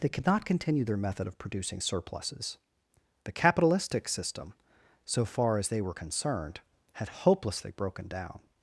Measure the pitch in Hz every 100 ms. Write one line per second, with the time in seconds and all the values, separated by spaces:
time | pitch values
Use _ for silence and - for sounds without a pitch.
0 | 139 - 180 208 - 175 - 151 117 104
1 | 101 95 98 - 98 98 90 90 - 95
2 | - - - - - - _ _ _ _
3 | _ _ - - 170 170 165 185 - 117
4 | - - - - 78 - _ _ _ _
5 | - - 113 - 117 107 98 110 92 87
6 | 82 - 151 110 78 - _ _ _ -
7 | 107 - 180 190 104 - 101 - 98 -
8 | 92 90 90 - _ _